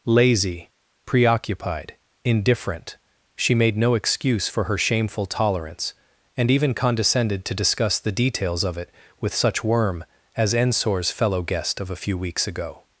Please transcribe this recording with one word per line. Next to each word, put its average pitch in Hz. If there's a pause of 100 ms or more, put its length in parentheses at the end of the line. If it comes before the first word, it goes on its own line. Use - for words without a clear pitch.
Lazy, 113 (340)
preoccupied, 101 (320)
indifferent, 113 (380)
she -
made 113
no 120
excuse 113
for -
her 101
shameful 110
tolerance, 90 (420)
and 120
even 135
condescended 110
to -
discuss 101
the 107
details 95
of 90
it 87 (300)
with 104
such -
worm 110 (320)
as 107
Ensor's 117
fellow 98
guest 85
of 95
a 90
few 95
weeks 90
ago. 85 (180)